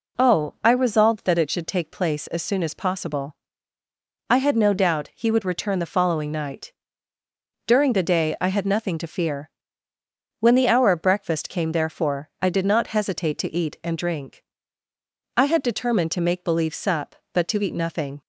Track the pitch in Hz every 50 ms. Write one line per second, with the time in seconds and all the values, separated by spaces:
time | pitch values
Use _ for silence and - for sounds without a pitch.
0 | _ _ _ - 254 254 214 160 151 - _ _ - 226 247 254 262 233 - 220
1 | 214 226 226 - _ - 170 170 160 - - 175 165 - - 185 160 _ - -
2 | 185 165 151 151 - - - 170 - - 202 190 175 156 - - - 185 190 -
3 | - 165 156 143 139 143 - _ _ _ _ _ _ _ _ _ _ _ _ _
4 | _ _ _ _ _ _ 226 262 262 294 233 226 214 208 202 185 190 180 165 151
5 | 147 - _ _ - 226 220 226 214 185 175 - - 208 196 185 170 - - 190
6 | 180 180 165 156 151 147 151 156 147 143 135 - - - _ _ _ _ _ _
7 | _ _ _ _ _ _ _ _ _ _ _ _ _ - 233 269 294 277 220 196
8 | 175 175 180 165 160 156 151 - - 190 185 208 185 196 196 220 _ 196 165 156
9 | - 156 - - 170 160 143 139 151 _ _ _ _ _ _ _ _ _ _ _
10 | _ _ _ _ _ _ _ _ - 233 247 262 262 208 220 254 262 208 180 160
11 | - 185 190 208 _ - 160 - - - - 180 165 160 160 165 160 160 - -
12 | 170 147 143 139 151 _ _ _ - 185 175 196 180 196 202 233 226 - - 214
13 | 208 - - - - 156 147 - - 165 - 175 170 156 - _ - 170 165 156
14 | 175 175 170 147 139 - _ _ _ _ _ _ _ _ _ _ _ _ _ _
15 | _ _ _ _ _ _ _ 240 269 277 320 311 - 247 214 - - 240 240 202
16 | 160 160 - 175 170 170 180 - _ 175 165 165 160 160 - - - 202 170 151
17 | - _ - _ _ _ _ 180 170 - - 202 208 185 - 170 165 165 - -
18 | 147 139 139 143 _